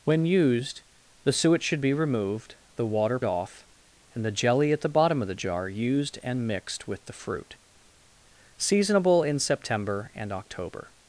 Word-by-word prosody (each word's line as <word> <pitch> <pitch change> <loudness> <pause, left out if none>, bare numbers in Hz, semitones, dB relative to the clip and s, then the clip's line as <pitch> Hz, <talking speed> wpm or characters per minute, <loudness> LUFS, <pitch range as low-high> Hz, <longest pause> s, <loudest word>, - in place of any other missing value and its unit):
When 160 +2 +3
used, 140 -8 +2 0.4
the 140 - +3
suet 165 +5 +4
should 165 -5 0
be 135 0 +3
removed, 115 -8 -2 0.2
the 120 - -2
water 110 +3 0
off, 90 -4 -3 0.5
and 115 -2 -5
the 110 - -1
jelly 125 +8 +3
at 150 - +2
the 165 - -1
bottom 155 -1 +4
of 105 - -3
the 95 - -5
jar 95 0 -4
used 125 +8 -1
and 125 -2 -3
mixed 100 -4 -5
with - - -8
the - - -13
fruit. - - -9 1.0
Seasonable 195 -4 +4
in 145 -1 0
September 105 -7 -2
and 105 -2 -8
October. 95 - -10
125 Hz, 160 wpm, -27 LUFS, 110-155 Hz, 1.0 s, suet